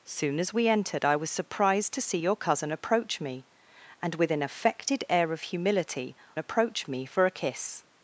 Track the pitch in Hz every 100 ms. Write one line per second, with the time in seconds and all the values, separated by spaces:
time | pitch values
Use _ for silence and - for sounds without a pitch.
0 | - - 151 147 185 226 233 214 190 151
1 | 143 147 156 - 170 - 196 196 208 -
2 | - 180 165 208 - 147 151 156 - 226
3 | 220 - 143 127 - _ _ - - -
4 | 170 160 165 151 139 - 226 - - 269
5 | - 175 165 160 - 175 185 202 160 -
6 | 127 - - - - - 226 - - 131
7 | 131 - 185 - 147 - - - _ _